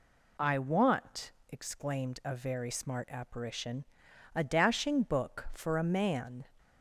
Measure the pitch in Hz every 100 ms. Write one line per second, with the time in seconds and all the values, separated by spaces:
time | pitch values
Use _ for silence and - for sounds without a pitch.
0 | _ _ _ - 147 139 131 165 262 202
1 | - - - - - - - - 143 135
2 | 127 123 139 127 131 127 120 - - 123
3 | 120 135 123 120 113 - 120 127 - -
4 | - - - 160 139 160 196 233 294 294
5 | 214 143 - - - - 165 160 165 185
6 | 202 135 127 123 131 - _ _